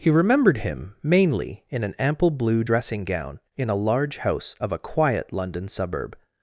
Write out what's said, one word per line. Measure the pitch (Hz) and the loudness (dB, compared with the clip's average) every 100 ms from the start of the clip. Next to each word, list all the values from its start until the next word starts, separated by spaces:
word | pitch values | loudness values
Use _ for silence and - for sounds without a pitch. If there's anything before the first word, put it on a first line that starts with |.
He | 165 | 4
remembered | 156 190 277 233 123 | 4 4 6 6 4
him | 90 67 85 - | -4 -6 -10 -8
mainly | 147 180 185 107 64 104 _ | 2 4 4 2 -4 -10 _
in | 127 | -6
an | 104 - | -6 -2
ample | 131 151 175 | -2 2 0
blue | 139 113 113 | 2 0 2
dressing | 113 117 - 107 | 2 0 0 -6
gown | 92 90 69 73 _ - | -4 -4 -6 -12 _ -6
in | 120 | -2
a | 101 | 0
large | 107 123 143 - | 2 0 -2 -2
house | 110 73 - - | -2 -2 -4 -8
of | 107 | -6
a | 87 | -6
quiet | - - 151 101 - | -4 0 0 0 -4
London | 92 92 85 95 | -6 -6 -6 -6
suburb. | - 92 76 57 - _ _ | -4 -4 -4 -8 -12 _ _